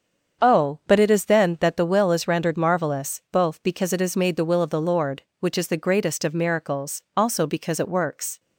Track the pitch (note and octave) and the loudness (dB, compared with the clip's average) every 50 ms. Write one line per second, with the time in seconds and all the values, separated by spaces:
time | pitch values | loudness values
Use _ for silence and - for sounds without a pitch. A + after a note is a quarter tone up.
0 | _ _ _ _ _ _ _ _ A#3 B3 B3 F3+ D3+ C#3 D3 - _ - G3+ G3+ | _ _ _ _ _ _ _ _ 4 4 6 4 2 0 -4 -8 _ 2 4 4
1 | G#3+ G3+ A3 G3 - - G#3 A3 G3 F3 E3+ - - E3+ - - E3+ E3 F#3 G3+ | 6 4 4 0 4 4 4 4 4 2 0 0 0 0 0 0 -2 2 2 2
2 | G#3 F3+ E3+ E3 - - E3+ E3+ D#3+ E3+ D#3+ E3+ E3 E3 F3 F3 E3+ D3+ C#3+ C3+ | 2 2 0 0 0 -2 -2 0 0 -2 -2 0 0 0 0 0 -2 -4 -4 -4
3 | C#3 - - - _ _ - F#3 F3+ D#3+ D#3+ _ _ F#3 F3 - F#3+ E3+ F#3 F3 | -6 -8 -10 -12 _ _ 0 0 0 0 -2 _ _ -4 -2 -2 -2 -2 0 -2
4 | F#3 F3+ - G3 F3+ F3+ E3 F3 E3 D#3+ F3 F3 E3+ D#3 - D#3 D#3 F3 F3 E3+ | -2 -2 0 0 0 0 0 -2 0 0 2 0 0 0 -2 -2 0 0 0 0
5 | D3+ C#3 C3+ - _ _ _ _ - F3 - F#3+ E3+ - F3 D#3 - F#3 F#3 G#3 | 0 -2 -6 -8 _ _ _ _ -4 -2 -2 -2 -2 -2 -4 -4 0 0 0 0
6 | G#3+ E3 D3+ - - D#3+ D3+ E3+ E3+ E3+ E3+ D#3+ _ - C#3+ C#3 C#3 D3 - - | 0 -2 -4 -2 -4 -4 -2 -2 -2 0 -2 -4 _ -6 -6 -6 -6 -8 -10 -12
7 | _ _ _ F#3+ G#3+ A#3 - - D#3+ D3 E3 D#3 - - D#3+ - D#3+ - F3 F#3 | _ _ _ 0 0 0 0 -2 -2 -2 -2 -6 -4 -6 -4 -2 -2 -2 0 -2
8 | E3+ C#3+ - - - - - _ _ _ _ | -2 -2 -6 -8 -12 -12 -12 _ _ _ _